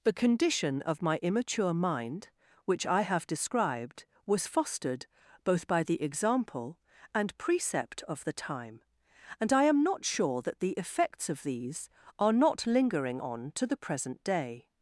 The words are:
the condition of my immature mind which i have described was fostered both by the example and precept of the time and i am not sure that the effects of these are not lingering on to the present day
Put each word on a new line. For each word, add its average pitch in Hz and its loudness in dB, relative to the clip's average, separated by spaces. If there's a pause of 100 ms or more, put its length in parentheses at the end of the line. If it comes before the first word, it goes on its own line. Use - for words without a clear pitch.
the - 0
condition 233 2
of - -2
my 160 2
immature 190 0
mind 165 -2 (340)
which 180 0
i 185 4
have 180 0
described 147 -2 (200)
was 202 0
fostered - -2 (380)
both 180 2
by 170 2
the 165 0
example 151 -2 (340)
and 208 -2
precept - -2
of 151 -6
the 156 -4
time 117 -10 (560)
and 226 2
i 269 6
am 294 6
not 381 0
sure 135 0
that - -6
the 185 0
effects - -2
of 151 -4
these 127 -6 (300)
are 214 4
not 269 4
lingering 190 2
on 123 -6
to 254 0
the 269 -2
present - -6
day 131 -4 (140)